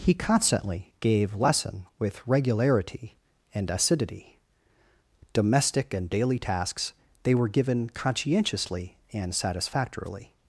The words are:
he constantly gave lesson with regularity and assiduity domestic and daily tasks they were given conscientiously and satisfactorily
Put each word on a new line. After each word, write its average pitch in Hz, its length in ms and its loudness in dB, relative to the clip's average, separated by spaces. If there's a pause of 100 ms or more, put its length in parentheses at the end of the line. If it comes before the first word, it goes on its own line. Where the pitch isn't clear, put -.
he 180 120 6
constantly 101 840 0
gave 104 360 2
lesson 101 500 0 (120)
with - 280 -4
regularity 123 920 2 (360)
and 95 160 -2
assiduity 98 680 -2 (960)
domestic 123 580 2
and 92 160 -4
daily 120 300 0
tasks - 560 -4 (300)
they 127 100 4
were 120 160 2
given 120 400 0
conscientiously 127 1040 -2 (160)
and 92 220 -4
satisfactorily - 1000 -4 (160)